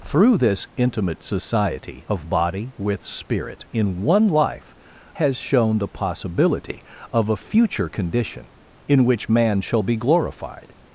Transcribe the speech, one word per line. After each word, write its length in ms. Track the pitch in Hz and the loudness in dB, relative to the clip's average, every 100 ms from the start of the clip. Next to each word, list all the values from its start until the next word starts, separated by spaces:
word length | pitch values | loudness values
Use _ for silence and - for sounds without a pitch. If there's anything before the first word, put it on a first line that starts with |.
Through 340 | - 147 226 196 | 0 4 4 6
this 300 | 117 101 - - | 4 2 -4 -2
intimate 440 | 123 107 92 82 | -2 0 -4 -4
society 840 | - 95 - 110 101 67 - - - | -4 -4 -2 0 0 -4 -10 -16 -6
of 180 | 98 76 | -6 -2
body 460 | 85 85 92 120 - | 0 0 -4 -10 -6
with 280 | 101 98 | -4 -4
spirit 600 | - - - 110 117 - - | -6 -14 -4 -4 -4 -12 -6
in 300 | 117 101 90 | -2 0 0
one 260 | 110 196 220 | 2 4 4
life, 460 | 151 143 120 - - - - - - | 2 0 -4 -18 -20 -20 -20 -20 -2
Has 180 | 147 | 0
shown 440 | 131 - 131 113 110 | 0 0 2 4 2
the 100 | 101 | -2
possibility 920 | - 92 85 92 87 175 92 - - - - - | -4 -4 -4 -4 0 2 0 -4 -14 -14 -20 -4
of 180 | 120 107 | -2 0
a 80 | 107 | -2
future 520 | - 110 233 - 82 | 0 2 2 0 -4
condition 580 | - 87 117 117 - 60 - - - - | -2 -2 -2 -4 -10 -18 -20 -20 -18 2
in 180 | 139 | 4
which 240 | 123 120 - | 4 2 2
man 320 | 117 117 101 | 2 4 2
shall 220 | - 117 | 0 0
be 140 | 98 117 | 0 0
glorified. 760 | 117 170 92 - - - - - - | 2 2 0 -6 -12 -12 -20 -20 -20